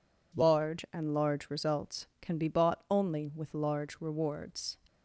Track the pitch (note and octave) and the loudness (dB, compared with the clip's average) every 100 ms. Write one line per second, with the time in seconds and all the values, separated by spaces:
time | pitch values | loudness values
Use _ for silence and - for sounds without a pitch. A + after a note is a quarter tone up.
0 | _ _ _ - D#3+ D#3 D#3 E3+ - E3+ | _ _ _ 4 6 6 2 -6 -8 -4
1 | D#3 D3 D3+ D3 - D3 D#3 D3 - - | 0 2 2 0 -4 -4 0 0 -4 -12
2 | - _ - E3 D#3+ E3 E3+ - _ G3+ | -14 _ -6 -2 0 4 2 2 _ 2
3 | G3 D3+ D3+ D#3 D3+ D3+ D3+ D3 D3 - | 2 -2 -4 -8 -6 -2 0 0 -4 -6
4 | D#3+ D3+ D#3 D#3 F#3 - - - _ _ | -6 -2 -2 -4 -10 -8 -10 -10 _ _